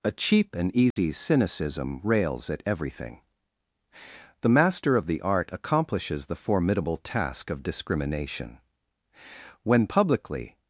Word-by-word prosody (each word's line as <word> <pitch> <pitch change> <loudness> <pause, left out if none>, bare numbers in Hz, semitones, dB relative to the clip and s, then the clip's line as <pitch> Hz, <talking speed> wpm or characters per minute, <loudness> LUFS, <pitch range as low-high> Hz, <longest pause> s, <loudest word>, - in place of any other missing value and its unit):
A - - +1
cheap 210 -1 +2
and 90 +1 -2
easy 120 -9 +3
cynicism 70 -2 -1
rails 100 - 0
at - - -5
everything. - - -5 1.2
The 120 - +3
master 150 +1 +5
of 120 - +1
the 80 -2 -1
art 90 -1 0
accomplishes 95 - -2
the - - -7
formidable 95 -3 0
task - - -5
of 70 - -6
discrimination. 70 -5 -4 1.0
When 115 -1 +4
publicly 200 - 0
95 Hz, 120 wpm, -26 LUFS, 75-120 Hz, 1.2 s, master